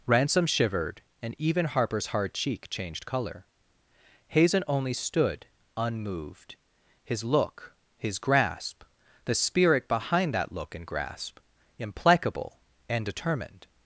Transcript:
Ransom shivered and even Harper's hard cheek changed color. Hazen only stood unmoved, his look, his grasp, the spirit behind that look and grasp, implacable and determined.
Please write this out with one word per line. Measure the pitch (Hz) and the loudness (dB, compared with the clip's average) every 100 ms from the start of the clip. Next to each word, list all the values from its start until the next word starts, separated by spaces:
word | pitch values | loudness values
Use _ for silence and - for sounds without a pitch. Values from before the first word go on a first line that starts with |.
| - | 4
Ransom | 120 143 185 170 | 2 4 2 2
shivered | - 113 92 78 - _ _ | 2 2 2 -4 -8 _ _
and | 113 - | -10 -2
even | 151 165 | -2 0
Harper's | 160 135 117 110 - | 0 0 0 -2 -2
hard | 107 98 | -2 -2
cheek | - 143 104 - | -2 -4 -4 -6
changed | - 92 80 | -8 -8 -10
color. | - 131 101 - _ _ _ _ _ _ _ _ _ | -6 -4 -4 -8 _ _ _ _ _ _ _ _ _
Hazen | 160 170 190 - | 4 6 4 2
only | 139 131 | 0 0
stood | 127 - 170 123 73 - _ _ - | -4 -2 0 0 0 -12 _ _ -4
unmoved, | 117 113 104 87 76 87 - - _ _ _ _ | -2 -2 -4 -6 -6 -12 -20 -20 _ _ _ _
his | - 113 | -6 -4
look, | 117 143 101 - - _ _ _ | 2 2 2 -6 -20 _ _ _
his | 110 98 | -6 -4
grasp, | - 139 101 87 - - - _ _ _ | 2 4 2 -4 -12 -14 -20 _ _ _
the | - | -2
spirit | 117 - 180 180 139 - | 0 2 4 4 4 2
behind | 113 - 175 180 | -2 0 0 2
that | 101 - | -2 -2
look | 87 78 | -6 -8
and | 85 | -10
grasp, | 85 73 65 - - - _ _ _ - | -6 -6 -6 -10 -14 -14 _ _ _ -10
implacable | 110 - 170 175 - 73 - _ _ _ - | -10 2 6 6 4 -4 -10 _ _ _ -6
and | 117 | -4
determined. | 104 - 165 147 90 92 - _ | -4 -6 -4 -4 -6 -14 -20 _